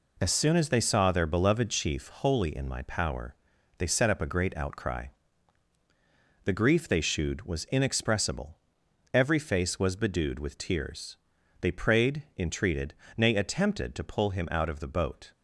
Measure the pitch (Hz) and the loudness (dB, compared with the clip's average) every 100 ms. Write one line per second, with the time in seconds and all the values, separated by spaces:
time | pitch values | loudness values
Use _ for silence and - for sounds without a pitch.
0 | _ - 120 - 151 170 151 120 - 110 | _ -4 -2 2 4 4 4 2 2 4
1 | 95 87 82 87 95 110 113 - 82 67 | 4 4 2 4 4 4 0 -2 -2 -4
2 | - - 139 135 85 67 67 64 65 - | -8 -2 0 2 0 -2 -6 -6 -6 -2
3 | 82 62 58 - _ _ _ _ 85 - | -2 -2 -8 -16 _ _ _ _ -2 2
4 | 113 92 73 90 92 - 71 - - 62 | 2 2 0 0 -2 -2 -8 -6 -6 -6
5 | 64 _ _ _ _ _ _ _ _ _ | -10 _ _ _ _ _ _ _ _ _
6 | _ _ _ _ - 90 117 165 - 87 | _ _ _ _ -4 2 4 4 2 0
7 | - - 73 69 - 82 - 131 135 - | 0 -2 -2 -4 -6 -8 -2 0 0 -2
8 | - 107 - 64 76 - _ _ _ _ | 0 0 0 -4 -12 -18 _ _ _ _
9 | _ 127 131 156 - 95 90 - 95 92 | _ 2 2 0 0 0 0 0 -2 0
10 | 110 90 73 62 71 - - 87 67 78 | -2 0 -2 -4 -8 -8 -4 -2 -2 -10
11 | - - _ _ _ _ 90 - - 113 | -16 -18 _ _ _ _ -4 0 2 4
12 | 123 147 - - 85 - 98 71 71 - | 2 -2 -10 -4 -4 0 0 0 -4 -10
13 | - - 113 104 101 - 208 - 64 - | -16 2 2 4 -2 0 0 0 -6 -6
14 | - - 104 95 82 82 80 73 69 87 | -6 0 0 0 -2 0 -2 -4 -4 -2
15 | 71 - - _ | -2 -4 -20 _